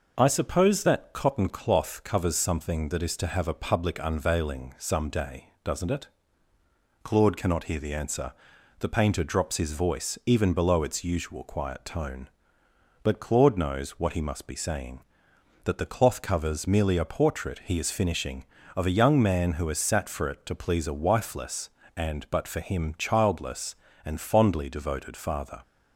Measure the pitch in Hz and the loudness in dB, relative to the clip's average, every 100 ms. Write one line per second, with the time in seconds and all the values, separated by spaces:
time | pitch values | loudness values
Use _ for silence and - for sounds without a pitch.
0 | _ - - - 143 175 190 202 180 143 | _ 2 4 4 0 4 4 4 2 2
1 | - - 139 - 95 - - 90 - - | -2 -2 0 2 -2 -2 2 2 2 -10
2 | - 101 87 - - 82 - 80 78 82 | -2 0 0 0 0 -2 -2 -2 -2 -2
3 | 85 - 87 95 82 78 - 98 85 - | -4 -4 -2 -2 -2 -4 -2 0 0 -4
4 | 80 80 85 85 76 67 64 - - 82 | -4 -2 0 0 -2 -6 -12 -12 -4 -2
5 | 76 82 69 65 - _ - 80 90 147 | -2 -4 -6 -10 -18 _ -6 -4 -4 -6
6 | - _ _ _ _ _ _ _ _ _ | -8 _ _ _ _ _ _ _ _ _
7 | - 107 107 90 95 82 - 78 73 76 | 0 4 6 4 0 0 -2 -6 -4 -4
8 | 73 - 65 - - - _ _ 98 - | -4 -6 -8 -12 -20 -20 _ _ -2 2
9 | 104 95 80 95 85 - 80 78 87 71 | 2 2 0 0 0 -2 -4 0 0 0
10 | - - - 120 101 85 87 87 73 - | -6 -4 2 4 4 4 4 2 0 -4
11 | 85 85 - 64 - - 69 65 - 85 | -4 -4 -4 -12 -10 -8 -8 -10 -10 -8
12 | 71 65 67 _ _ _ _ _ _ _ | -6 -8 -14 _ _ _ _ _ _ _
13 | 107 - - 117 139 95 73 67 71 - | -2 -2 2 6 6 6 -2 -4 -8 -4
14 | 82 85 76 65 - 71 - 73 62 65 | -4 -2 -4 -6 -10 -8 -6 -6 -8 -14
15 | _ _ _ _ _ _ - - - - | _ _ _ _ _ _ -6 -4 -6 4
16 | 127 - - 85 78 78 - 104 98 87 | 4 4 -2 0 0 -2 2 4 4 2
17 | 78 - 151 - 69 67 - 87 73 - | 0 0 0 0 -10 -10 -4 -2 -2 -2
18 | 90 82 73 65 - - - - 92 92 | -2 -2 -6 -8 -14 -20 -10 -2 0 4
19 | 127 151 104 90 87 78 82 76 - 107 | 6 6 4 4 2 0 -2 -2 0 0
20 | - - 76 - - 90 - 85 76 71 | -2 -4 -4 -4 -10 -8 -2 -2 -2 -2
21 | 85 113 - - 64 - - _ - - | 2 2 0 -10 -10 -10 -12 _ -14 -6
22 | 80 76 - 82 - 95 - 90 80 78 | -4 -4 -4 -4 -4 -10 -4 -2 -2 -4
23 | - 113 107 82 64 - - - _ _ | 0 2 2 0 -8 -10 -12 -14 _ _
24 | 78 78 - 107 110 80 71 73 73 69 | -10 -8 2 4 4 2 -6 -6 -6 -6
25 | - - - 76 71 - - _ _ | -8 -10 -6 -6 -6 -14 -18 _ _